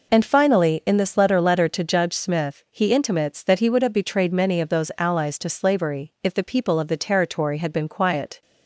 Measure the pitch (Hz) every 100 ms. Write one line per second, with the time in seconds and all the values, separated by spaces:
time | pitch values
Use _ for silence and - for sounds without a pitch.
0 | _ 226 - 277 294 220 170 156 - 202
1 | 196 - 196 190 175 180 165 - 165 175
2 | 175 - - 175 143 - _ - 208 254
3 | 285 170 147 - - 190 233 247 247 208
4 | 185 202 180 180 190 175 160 165 160 -
5 | 175 170 151 - 165 - 190 196 160 139
6 | 151 _ 190 - 185 254 226 160 156 160
7 | - 196 170 - 151 147 170 156 151 -
8 | 185 156 - - _ _